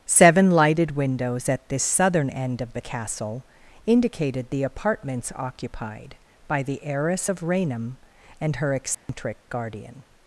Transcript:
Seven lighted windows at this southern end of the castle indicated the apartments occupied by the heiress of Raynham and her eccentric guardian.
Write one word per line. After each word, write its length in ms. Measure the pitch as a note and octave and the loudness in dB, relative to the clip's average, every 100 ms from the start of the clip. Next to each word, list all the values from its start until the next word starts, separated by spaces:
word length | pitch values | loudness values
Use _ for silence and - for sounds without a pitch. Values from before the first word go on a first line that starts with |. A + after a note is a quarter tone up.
Seven 460 | - - F3 E3 F#3+ | 4 8 10 10 6
lighted 400 | E3+ D3+ D#3+ D#3+ | 6 6 4 0
windows 560 | C#3+ C3+ B2+ B2 B2 - | 0 -2 -2 -2 -2 -2
at 220 | C3 _ | -2 _
this 140 | C3+ | -4
southern 460 | - - F#3 F3 C3+ | 0 2 2 2 0
end 320 | - C3 B2 | -4 -4 -4
of 120 | A#2 | -6
the 80 | B2 | -8
castle 640 | - B2 A2 - G#2+ A#2 - _ - - - | -8 -8 -8 -6 -8 -8 -12 _ -20 -8 2
indicated 640 | A#3+ A#3 - C#3+ B2+ A#2+ | 2 2 -2 -4 -4 -6
the 140 | C#3 | -4
apartments 680 | C3+ - G#3 A3 C#3 B2 - - | -4 -2 -2 -2 -4 -6 -8 -8
occupied 800 | C3 - B2 - A2 A2 C3 - _ _ - | -10 -8 -10 -8 -10 -12 -16 -20 _ _ -4
by 160 | D3 | -4
the 180 | C3+ C#3 | -2 -6
heiress 460 | D3 C#3+ D#3 F#3 - | -4 -2 -2 -2 -4
of 160 | F#3 | -4
Raynham 540 | E3 F#3 E3+ A#2+ A#2 C3 - _ - - | -2 0 0 -4 -8 -10 -20 _ -20 -6
and 180 | D#3 B2 | -4 -2
her 160 | C#3 | -2
eccentric 640 | C3+ - - - - A#2+ G#2+ _ | -2 -4 -10 -8 -8 -8 -10 _
guardian. 540 | B2 A2+ G#2 G#2+ C#3 - _ | -8 -8 -10 -16 -20 -20 _